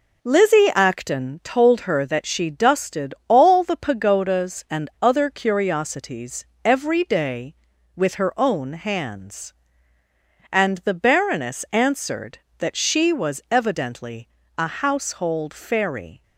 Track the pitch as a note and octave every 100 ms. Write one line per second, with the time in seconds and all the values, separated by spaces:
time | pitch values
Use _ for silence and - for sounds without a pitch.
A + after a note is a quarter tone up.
0 | _ _ A#3+ D4 G#4+ A4 G4+ - F#3+ -
1 | - C#3 C3 D3+ - B3 A#3+ A#3+ - D3
2 | C#3 D#3 - - E3 D3 A#3 C#4+ - D#3+
3 | C#3 - _ A#3+ E4+ F#4 F4 E4+ - A#3+
4 | G#3+ G3 F#3+ F#3 F3+ - - D#3 D3+ _
5 | A3+ C4 C#4+ - A3+ G3+ G3 D#3 D#3 C#3
6 | - A#2 B2 - - _ G#3+ C4 D4 E4
7 | F4+ F3+ C#3+ A#2+ B2+ _ _ _ _ -
8 | F#3 - F#3+ - C4+ F#3 C3 D#3+ G#3+ G3
9 | C3 G2+ F#2+ - - _ _ _ _ _
10 | _ _ _ _ _ F#3+ F#3+ F#3+ - F3+
11 | A#3 D#4 G4+ A3+ A#2+ - - A3 C4 C#4
12 | - G#2+ G#2 - _ _ E3 - - D#4
13 | E4+ D#4 D#3 C#3 _ A#3+ A3+ E3 B2 B2
14 | A#2+ A2+ A2+ _ _ - E3 - C#4 C#4
15 | - - E3+ D#3+ D#3 - - A3+ G3 B2
16 | E2+ D#2+ _